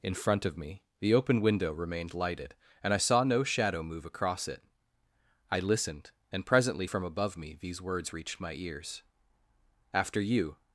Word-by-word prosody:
In 95 - -2
front 100 +2 +1
of 90 -5 -2
me, 85 +4 -11 0.2
the 105 +3 +3
open 125 -1 +5
window 105 -6 +3
remained 85 +1 -6
lighted, 90 0 -4 0.3
and 100 - +2
I - - +5
saw 120 +4 +6
no 130 0 +4
shadow 100 -11 +1
move 80 0 -9
across 90 +2 -2
it. - - -9 0.9
I 90 - +2
listened, 95 -6 -1 0.2
and 95 0 -4
presently 125 -8 +4
from 95 0 -3
above 90 +2 -3
me 75 -2 -12
these 90 0 -8
words 90 -3 -4
reached 80 -1 -7
my - - -6
ears: 85 -5 -8 0.9
"After 95 +2 +1
you!" 100 -8 +1
95 Hz, 175 wpm, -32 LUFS, 85-105 Hz, 0.9 s, saw